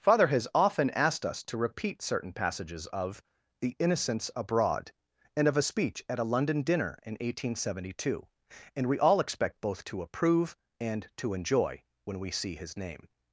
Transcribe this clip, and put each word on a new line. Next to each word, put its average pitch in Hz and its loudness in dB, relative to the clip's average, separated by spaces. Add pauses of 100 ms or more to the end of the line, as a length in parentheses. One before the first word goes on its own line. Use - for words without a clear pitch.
Father 214 8
has 123 2
often 160 4
asked 143 2
us - -4
to - -6
repeat 117 -4
certain 92 -4
passages 85 -4
of 95 -6 (380)
The 123 -2
Innocents 165 0
Abroad, 113 0 (420)
and 151 4
of 143 2
a 147 4
speech - -2
at 117 -2
a 113 0
London 143 2
dinner 135 0
in 110 -8
eighteen 120 -4
seventy 92 -6
two, 120 -2 (520)
and 127 0
we 135 0
all 180 6
expect - -2
both 101 -4
to 95 -8
approve 170 2 (240)
and 110 -6
to 107 -4
enjoy 92 0 (220)
when 98 -6
we 95 -6
see 92 -6
his 90 -12
name. 90 -10 (240)